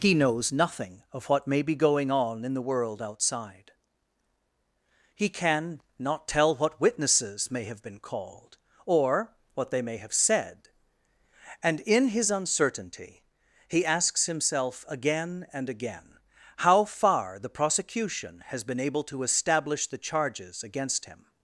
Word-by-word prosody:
He 200 -4 +6
knows 120 -6 +3
nothing 125 - -2
of 130 - -12
what 140 0 +2
may 140 +1 +2
be 160 +2 -1
going 145 -2 +3
on 115 -4 0
in 130 +2 -4
the 130 - -3
world 120 -4 -3
outside. 105 -2 -3 1.4
He 210 -1 -1
can 160 -3 -1 0.2
not 155 +4 -4
tell 155 +1 +4
what 155 +1 -2
witnesses 115 -6 +3
may 125 -3 -5
have 110 -1 -12
been 100 -1 -14
called, - - -11 0.3
or 180 +8 +2 0.2
what 130 - -4
they 125 - -1
may 115 -1 -7
have - - -13
said, - - +3 0.9
and 165 -3 +1
in 235 +5 +4
his 230 -2 +2
uncertainty 175 - -2 0.4
he 170 +2 +2
asks 165 +2 +3
himself 140 -6 -1
again 160 +5 -3
and 135 -2 -7
again 120 -6 -9 0.4
how 185 +4 +6
far 190 - +1
the - - -10
prosecution 165 - -2
has 130 -5 -7
been 130 -1 -5
able 145 +2 -2
to 135 -1 -8
establish 150 +3 +2
the - - -11
charges 115 - -4
against 130 +4 -3
him. - - -21
140 Hz, 145 wpm, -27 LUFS, 120-165 Hz, 1.4 s, He